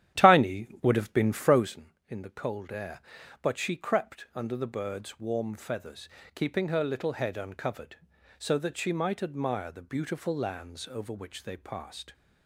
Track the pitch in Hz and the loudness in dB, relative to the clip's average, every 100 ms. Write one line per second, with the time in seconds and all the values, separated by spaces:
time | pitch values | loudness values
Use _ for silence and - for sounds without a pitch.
0 | _ - 190 175 98 95 117 - 123 117 | _ 8 10 10 6 -2 -10 0 4 4
1 | 104 - 110 - - 135 101 - 80 _ | 2 2 4 4 6 6 6 -6 -20 _
2 | _ 107 95 - 131 104 92 104 98 76 | _ -12 -12 -8 -8 -8 -10 -10 -10 -12
3 | - - - - 143 123 - 175 - 214 | -18 -20 -20 -4 -4 -2 -4 -6 0 0
4 | - - - 123 117 123 127 113 101 98 | 0 -18 -12 -8 -6 -6 -6 -6 -6 -6
5 | 104 - 110 117 113 104 - 110 82 71 | -12 -10 -4 -4 -4 -8 -8 -8 -8 -18
6 | - - - - 151 190 185 160 147 131 | -20 -20 -20 -6 -2 -2 -2 -2 -2 -4
7 | 160 - 117 101 98 98 131 110 76 - | -6 -2 -4 -4 -10 -6 -6 -8 -18 -20
8 | _ _ _ _ - 147 165 - 185 170 | _ _ _ _ -2 0 0 -4 -4 0
9 | 170 202 170 143 139 117 85 82 87 135 | -2 -2 -6 -4 -2 -2 -6 -12 -6 -6
10 | 156 160 - 156 107 90 87 85 - 120 | -4 -6 -4 -4 -4 -6 -12 -14 -10 -10
11 | 107 107 92 - - 92 - 98 73 - | -10 -10 -12 -12 -12 -12 -10 -12 -10 -16
12 | - - _ _ | -18 -20 _ _